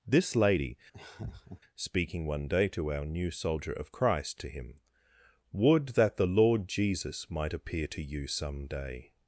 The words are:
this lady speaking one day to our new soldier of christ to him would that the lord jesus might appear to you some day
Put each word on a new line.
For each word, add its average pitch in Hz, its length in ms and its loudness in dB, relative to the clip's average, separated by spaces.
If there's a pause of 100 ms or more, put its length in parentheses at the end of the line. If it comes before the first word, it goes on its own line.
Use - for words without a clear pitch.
this 135 280 2
lady 92 420 4 (1000)
speaking 85 500 -2
one 73 220 -2
day 90 220 4
to 76 220 -2
our 73 140 -2
new 85 240 -2
soldier 78 420 -4
of - 200 -8
christ 92 500 -2
to - 100 -10
him 67 320 -12 (720)
would 139 380 4
that 113 260 4
the 95 120 4
lord 107 420 4
jesus 98 600 -4
might 78 240 -2
appear 78 360 -4
to - 140 -8
you 71 260 -6
some 71 380 -6
day 67 440 -8 (160)